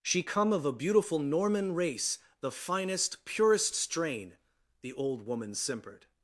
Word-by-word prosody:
"She 180 0 +2
come 205 +3 +2
of 180 -8 +1
a 140 - +2
beautiful 185 - +2
Norman 190 +6 +1
race 170 -9 0 0.2
the 135 - -4
finest, 185 +4 -1
purest 220 0 +4
strain," 110 - -2 0.4
the 125 +1 -10
old 130 -6 -4
woman 115 -4 -6
simpered. - - -5
165 Hz, 145 wpm, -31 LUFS, 130-195 Hz, 0.4 s, purest